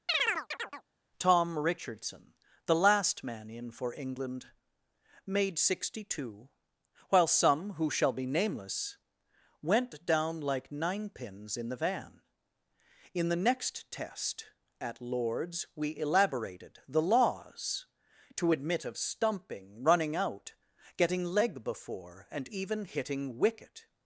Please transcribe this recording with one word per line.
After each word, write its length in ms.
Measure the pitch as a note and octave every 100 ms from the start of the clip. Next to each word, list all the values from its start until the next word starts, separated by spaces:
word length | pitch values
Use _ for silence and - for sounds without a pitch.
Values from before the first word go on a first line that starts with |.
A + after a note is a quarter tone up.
| - D#5+ A#4+ F4 A#3+ - F4 C#4 _ _ _ _
Tom 380 | F#3 F3+ E3+ D#3+
Richardson, 760 | D3+ F3 - G#2+ - - - _ _ _ -
the 80 |
last 480 | E3 G3 G#3 F#3 -
man 260 | B2+ A2+ A2
in 220 | A#2 A#2+
for 220 | A2+ B2
England, 520 | D3+ C3 C3 C3 B2+ - _ _ _ _ _ _ -
made 340 | - G3 G3 E3
sixty 460 | - F#3 - A3+
two, 440 | G#3 - B2+ G2+ - _ _ _ _ _ _
while 180 | F#3 E3
some 480 | - E3 D3 G3+
who 140 | D3+ D#3
shall 240 | - D3
be 140 | A#2+ C3
nameless 720 | D3 G#3+ C3 G2 - - - _ _ _ _ _ _
went 420 | D3 A3 B3 D3
down 360 | F3 D#3+ D#3+ E3
like 300 | C#3+ C3+ -
ninepins 840 | D3 E3 G3+ G#3+ - A2+ F#2+ G#2 -
in 120 | A#2
the 80 | B2
van. 440 | E3 F3+ - - _ _ _ _ _ _ _ _ -
In 140 | F3+ E3+
the 80 | E3+
next 540 | G#3 C4 - - -
test 600 | - A2 - - - - _ _ _
(at 200 | B2 A#2
Lord's) 680 | B2 B2 A#2 A#2 F3 E3+ - -
we 200 | D3+ D#3
elaborated 840 | D3 F3+ G3 C3 G#2+ F#2 F2 - -
the 140 | C#3+
laws 840 | E3+ A#3+ A3 G2 - - - - - _ _ _ _
to 180 | - E3+
admit 360 | D#3 C#3+ E3+ B2
of 100 | A2+
stumping, 880 | - - A3 G3+ _ G#2+ F#2+ G#2
running 320 | C3+ E3+ D#3 D#3
out, 380 | F#3 G2+ - _ _ _ - -
getting 280 | E3+ F3+
leg 380 | F3 F#3+ A#3 C3+
before 640 | A2+ A2 - G#2 F2 F2+ -
and 180 | D3+ C3
even 380 | G3+ F#3+ G#3+ F#3+
hitting 500 | D3+ C3 C#3 C#3 A#2
wicket. 500 | G3+ A3+ - - _ _